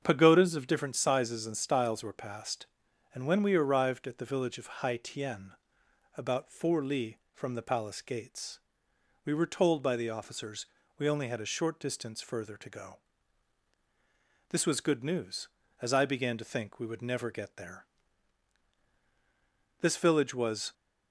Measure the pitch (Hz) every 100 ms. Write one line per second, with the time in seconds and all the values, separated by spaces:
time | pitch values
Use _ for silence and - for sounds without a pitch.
0 | - 143 160 165 185 160 127 156 139 -
1 | 156 135 117 117 110 107 - 135 120 110
2 | 110 - 107 104 104 - - _ _ _
3 | _ 127 131 196 208 185 139 135 131 127
4 | 131 - 123 135 123 - - - 135 120
5 | - 143 139 104 95 - _ _ _ _
6 | _ - 127 127 - - 170 170 135 139
7 | 110 - _ - 131 120 - 120 107 -
8 | - 120 - - - - _ _ _ _
9 | _ _ - 151 165 - 180 156 135 120
10 | 117 110 - - 113 104 - _ _ _
11 | 147 147 123 117 107 - 160 160 143 -
12 | 117 110 - 120 107 101 98 104 95 -
13 | _ _ _ _ _ _ _ _ _ _
14 | _ _ _ _ _ - - 139 - 127
15 | 135 180 92 - - _ _ _ 120 135
16 | 139 131 123 117 110 127 104 - 117 113
17 | 120 123 120 107 101 - 87 92 _ _
18 | _ _ _ _ _ _ _ _ _ _
19 | _ _ _ _ _ _ _ _ 170 -
20 | 175 156 131 127 117 107 - _ _ _
21 | _